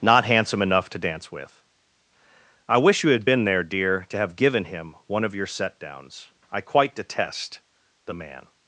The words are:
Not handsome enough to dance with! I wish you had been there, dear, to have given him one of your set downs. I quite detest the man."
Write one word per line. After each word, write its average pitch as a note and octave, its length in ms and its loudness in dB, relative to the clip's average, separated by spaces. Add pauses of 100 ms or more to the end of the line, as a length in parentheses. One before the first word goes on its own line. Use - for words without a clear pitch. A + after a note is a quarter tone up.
Not A2+ 240 6
handsome A2 360 2
enough F#2+ 300 2
to - 80 -10
dance E2 320 -6
with! C#2 300 -16 (1040)
I A#2 100 4
wish F3 260 4
you D#3+ 60 4
had A#2 160 2
been B2 220 4
there, F#2+ 180 2
dear, F#2+ 480 -2
to G#2 60 -6
have F#2 200 -4
given B2 280 2
him E2 300 -12 (120)
one G#2+ 180 -2
of G2+ 100 -6
your G2 120 -6
set - 320 -8
downs. C#2 500 -18 (220)
I G2+ 100 -6
quite C#3 340 0
detest - 680 -8 (440)
the - 80 -12
man." D2 360 -14 (180)